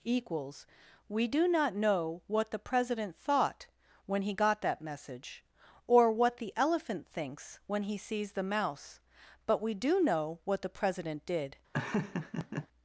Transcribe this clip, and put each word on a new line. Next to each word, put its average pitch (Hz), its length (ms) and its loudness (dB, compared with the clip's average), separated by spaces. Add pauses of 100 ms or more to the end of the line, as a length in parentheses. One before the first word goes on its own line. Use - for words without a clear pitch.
Equals 165 600 -4 (420)
We 220 200 0
do 294 200 2
not 302 280 2
know 180 500 0
what 214 240 0
the 220 80 -4
President 226 580 -2
THOUGHT - 520 0 (400)
when 196 160 0
he 202 100 -2
got 214 280 2
that 156 200 0
message, 147 640 -12 (400)
or 233 260 8
what 240 260 2
the 220 180 -6
elephant 254 520 0
thinks - 600 -8
when 208 160 -2
he 202 160 -6
sees 208 320 -6
the 196 100 -4
mouse, 190 580 -4 (460)
but 202 160 4
we 220 140 -2
do 285 260 2
know 165 420 2
what 196 200 0
the 185 100 -6
President 165 540 -2
DID. 151 300 -2 (1300)